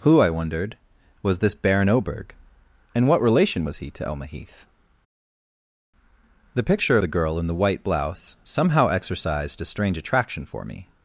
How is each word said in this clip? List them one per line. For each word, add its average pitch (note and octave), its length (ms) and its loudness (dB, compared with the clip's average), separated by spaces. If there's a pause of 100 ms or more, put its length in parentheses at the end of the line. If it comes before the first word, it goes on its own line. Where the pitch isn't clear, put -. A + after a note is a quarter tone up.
Who, D#3 180 6
I F#2 120 4
wondered, E2 460 -4 (440)
was F#2+ 180 0
this G#2+ 140 2
Baron G2 360 2
Oberg, G#2+ 440 -2 (640)
and A#2+ 120 4
what D#3 140 4
relation A#2+ 420 2
was D2 140 -6
he C#2+ 120 -10
to - 160 -10
Elma C#2 220 -8
Heath? - 380 -16 (1900)
The A#2+ 100 -2
picture F3 380 2
the F2+ 80 0
girl D#2+ 300 0
in E2+ 100 -2
the E2+ 60 -2
white F#2+ 280 0
blouse D#2+ 640 -4
somehow D3+ 420 2
exercised D#2 760 -4
a - 40 -6
strange G2 320 -2
attraction - 480 -4
for G1+ 180 -12
me. - 280 -14 (140)